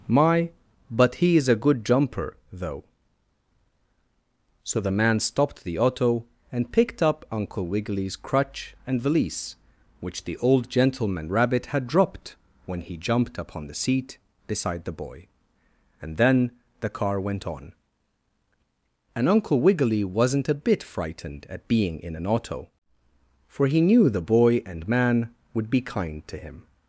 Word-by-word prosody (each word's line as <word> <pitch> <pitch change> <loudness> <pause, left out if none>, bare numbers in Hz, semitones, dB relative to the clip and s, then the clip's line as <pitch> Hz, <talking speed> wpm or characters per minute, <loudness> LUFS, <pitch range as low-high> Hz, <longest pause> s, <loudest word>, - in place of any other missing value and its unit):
My, 165 +6 +4 0.4
but 125 +1 +4
he 175 -1 +4
is 145 -4 +2
a 120 - +6
good 120 0 +1
jumper, 130 +3 +1
though!" 90 -2 -9 1.8
So - - -2
the 100 - -2
man 110 +2 +3
stopped 140 -1 -1
the 85 -2 -5
auto, 120 -1 +1 0.3
and 120 -1 -3
picked 230 -6 +2
up 155 -1 +2
Uncle 100 -3 -5
Wiggily's 100 -1 -3
crutch 135 0 -3
and 125 -2 -2
valise, 150 +3 -1 0.4
which - - -8
the - - -7
old 125 0 +3
gentleman 125 - 0
rabbit 120 +5 +1
had 135 -4 -3
dropped 180 +4 0 0.3
when 90 -1 -7
he 85 +1 -11
jumped 115 +8 -1
upon 75 -2 -9
the 75 - -15
seat 130 +1 -2 0.3
beside 90 -6 -4
the 90 - -6
boy, 75 - -13 0.7
and 80 +1 -10
then 125 0 +4 0.3
the 110 - -4
car 100 -4 -3
went 100 0 -5
on. 75 -5 -10 1.4
And 120 +8 +2
Uncle 195 - +3
Wiggily 135 - +3
wasn't 125 +9 +1
a - - +4
bit 190 +9 0
frightened 80 -4 -9
at - - -13
being 100 -10 +1
in 85 -2 -10
an 85 +3 -8
auto, 115 +2 -3 0.8
for 140 - 0
he 160 +3 +3
knew 210 - +7
the 95 -4 -2
boy 120 +6 +4
and 85 -1 -11
man 120 -1 +2 0.2
would 110 0 -3
be 130 - +3
kind 80 -10 -7
to - - -11
him. - - -16
120 Hz, 150 wpm, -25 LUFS, 95-135 Hz, 1.8 s, knew